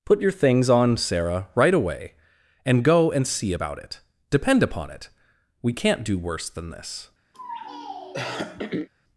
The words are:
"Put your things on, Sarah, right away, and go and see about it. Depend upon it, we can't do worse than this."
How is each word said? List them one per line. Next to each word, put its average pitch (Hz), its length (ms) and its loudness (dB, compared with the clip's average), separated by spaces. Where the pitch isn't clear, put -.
"Put 208 160 4
your 196 100 2
things 127 380 4
on, 120 280 6
Sarah, 90 580 -2
right 151 180 6
away, 87 400 -2
and 123 180 4
go 165 280 6
and 135 160 0
see 98 260 -4
about 78 280 -6
it. - 220 -16
Depend 254 320 4
upon 71 280 -4
it, - 180 -18
we 120 120 -2
can't 147 320 -2
do 104 120 0
worse 85 320 -6
than 85 220 -12
this." - 380 -16